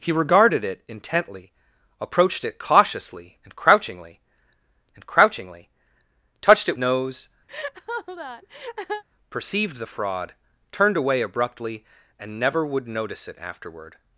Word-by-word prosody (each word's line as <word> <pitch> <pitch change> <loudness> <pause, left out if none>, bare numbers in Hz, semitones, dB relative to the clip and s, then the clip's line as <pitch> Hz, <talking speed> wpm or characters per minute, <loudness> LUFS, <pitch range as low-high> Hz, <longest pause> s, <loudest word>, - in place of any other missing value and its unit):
He 170 - -2
regarded 175 +8 +4
it 95 - -8
intently, 105 - -6 0.5
approached 180 +1 +1
it - - -7
cautiously 85 +1 +2
and - - -25
crouchingly 85 -2 +2 0.8
and - - -25
crouchingly, 90 -2 +2 0.7
touched - - +6
it - - 0
nose, 130 +1 -3 2.0
perceived 200 -8 -3
the 115 - -9
fraud, 95 -4 -7 0.4
turned 205 -1 +2
away 135 -3 0
abruptly, 115 -3 -5 0.3
and 105 +1 -13
never 140 +6 0
would 135 -4 -5
notice 110 -1 -8
it - - -15
afterward. 80 0 -14
120 Hz, 110 wpm, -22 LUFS, 95-160 Hz, 2.0 s, touched